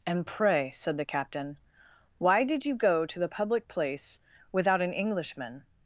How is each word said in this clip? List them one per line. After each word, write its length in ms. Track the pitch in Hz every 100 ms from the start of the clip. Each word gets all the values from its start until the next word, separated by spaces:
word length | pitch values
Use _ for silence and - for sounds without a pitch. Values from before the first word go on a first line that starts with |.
| -
"And 180 | 175
pray," 460 | 165 - 214 156 135
said 240 | - 165 151
the 80 |
Captain, 520 | 147 143 139 147 143 147 _ _ - _ _ _
"why 260 | 180 202
did 220 | 262 302
you 100 | 285
go 300 | 247 214 165
to 140 | 160 175
the 80 | 175
public 380 | - 208 233 -
place 500 | - 143 139 180 - _ - -
without 300 | 185 185 190
an 120 | 180
Englishman?" 720 | - 208 196 151 - 120 131 _ _